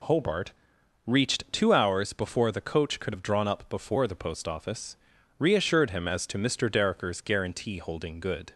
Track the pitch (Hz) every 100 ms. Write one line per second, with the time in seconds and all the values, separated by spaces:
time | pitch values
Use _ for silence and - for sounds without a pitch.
0 | - 160 123 80 98 _ _ _ _ _
1 | - 131 131 - - - 220 170 104 95
2 | 101 - 110 123 113 101 - 151 147 -
3 | - 98 101 104 101 98 - 98 - 107
4 | 120 90 85 78 - 80 - 110 - -
5 | _ _ _ _ 147 208 - 165 135 90
6 | 87 87 - 101 117 - 117 107 98 -
7 | 92 87 - 101 90 - - 92 - 82
8 | 85 82 95 80 -